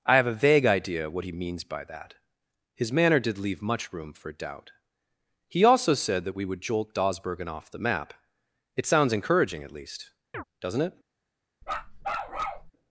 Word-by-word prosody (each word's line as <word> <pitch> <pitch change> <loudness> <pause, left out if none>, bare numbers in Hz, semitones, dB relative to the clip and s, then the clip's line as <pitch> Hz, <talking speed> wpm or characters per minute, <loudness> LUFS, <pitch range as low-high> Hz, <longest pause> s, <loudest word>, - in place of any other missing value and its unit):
I 130 - +7
have 130 -2 +7
a 120 - 0
vague 145 +4 +6
idea 90 -7 +1
what 90 +3 -6
he 90 - -8
means 85 0 -7
by 90 - -8
that; - - -15 0.6
his 120 -2 -3
manner 165 +1 +6
did 115 -4 -3
leave 100 -1 -5
much 115 +1 -3
room 80 -4 -10
for - - -12
doubt. - - -11 0.8
He 175 - +1
also 245 -7 +8
said 90 -8 -1
that 95 - -6
we 100 0 -4
would 95 -2 -6
jolt 110 0 -3
Dawsbergen 95 -2 -2
off 80 -1 -10
the - - -13
map. - - -2 0.6
It - - -3
sounds 145 -7 +5
encouraging, 95 -7 +1
at 70 - -17
least, 75 -2 -13 0.5
doesn't - - -2
it?" - - -3
100 Hz, 165 wpm, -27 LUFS, 90-125 Hz, 0.8 s, also